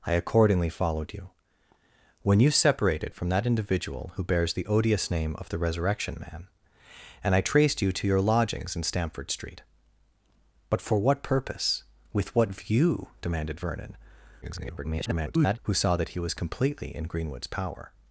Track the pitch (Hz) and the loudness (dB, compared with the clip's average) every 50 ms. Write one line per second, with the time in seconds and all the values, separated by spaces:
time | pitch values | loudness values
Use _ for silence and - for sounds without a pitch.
0 | - - 82 87 - - - 113 110 101 98 90 85 82 - - 92 85 78 78 | 0 0 0 0 0 2 4 6 6 6 6 2 2 -2 -2 -2 -2 0 0 -2
1 | 78 - - - 90 - _ _ _ _ _ _ _ _ _ _ _ _ _ _ | -4 -6 -10 -12 -14 -14 _ _ _ _ _ _ _ _ _ _ _ _ _ _
2 | _ _ _ _ _ 101 101 101 123 151 - - - 151 135 - - 92 80 - | _ _ _ _ _ 4 6 8 6 6 6 4 4 4 2 4 2 2 2 0
3 | - - - - 92 87 90 95 110 120 120 110 101 - 95 90 - - 69 64 | -4 -8 -6 -4 -2 0 0 2 2 2 0 0 0 0 0 0 0 -4 -8 -8
4 | - 92 - - 90 - 90 85 85 82 - - 90 - 107 110 110 113 107 98 | -8 -8 -6 -6 0 2 2 2 2 0 -2 -4 -2 2 2 2 4 2 2 0
5 | - - 90 82 80 78 - - - - - 82 85 82 78 85 82 95 104 - | 0 -2 -2 0 0 -2 -4 -6 -6 -6 -4 -2 0 0 0 0 -2 -2 -2 -2
6 | - - - - - - - 82 92 _ _ _ _ _ _ _ _ - - - | -4 -8 -6 -10 -12 -12 -14 -14 -16 _ _ _ _ _ _ _ _ -20 -20 -20
7 | - - - - - 101 92 95 92 - - 147 151 143 - - 101 95 92 - | -20 -20 -20 -2 2 4 4 4 2 4 4 4 4 4 2 0 0 0 0 0
8 | - 98 98 95 95 104 110 117 117 104 - - - - - 85 80 - - 90 | 0 2 2 4 4 4 4 2 2 0 -4 -8 -8 -6 -6 -4 -4 -4 -2 -2
9 | 85 80 - - 67 - - - - - - - - _ _ _ _ _ _ _ | -4 -4 -6 -10 -6 -6 -8 -8 -8 -14 -14 -18 -20 _ _ _ _ _ _ _
10 | _ _ _ _ _ _ _ _ _ _ _ _ _ _ - - - - 113 101 | _ _ _ _ _ _ _ _ _ _ _ _ _ _ -4 -4 0 0 0 2
11 | 101 127 139 - - - 135 135 - - - - - - - - - _ _ _ | 4 2 2 0 0 0 0 0 0 -4 -8 -6 -4 -4 -4 -6 -8 _ _ _
12 | _ _ - 104 95 - - 117 113 98 95 - - - 107 120 156 180 131 - | _ _ -2 -2 -2 2 2 2 2 2 0 -12 -4 0 2 4 4 2 2 -2
13 | - - _ - - 87 85 80 76 78 76 - - 85 78 - - - - - | -6 -12 _ -8 -4 -2 -2 -2 -2 -4 -6 -6 -6 -6 -6 -6 -10 -14 -16 -18
14 | - - - - - - - - - - - 80 - - - - 69 76 80 78 | -20 -20 -20 -20 -20 -20 -20 -14 -12 -10 -10 -8 -8 -8 -8 -6 -6 -4 -4 -4
15 | - - - 82 78 - - 160 151 98 104 - - - 98 - - 95 87 85 | -2 -2 -2 -2 -2 0 0 2 2 2 2 -2 -2 -4 -2 0 2 2 2 0
16 | 82 - - 87 85 85 - - 87 82 - - 120 143 143 - - 69 - 69 | -2 -4 -4 -6 -4 -4 -4 -4 -6 -6 -2 -2 -2 -2 -2 -4 -10 -8 -6 -6
17 | 82 80 - 82 80 78 67 65 - - - - 95 87 - - - - _ _ | -6 -4 -4 -4 -4 -4 -6 -8 -10 -8 -6 -6 -6 -6 -8 -10 -14 -18 _ _
18 | _ _ | _ _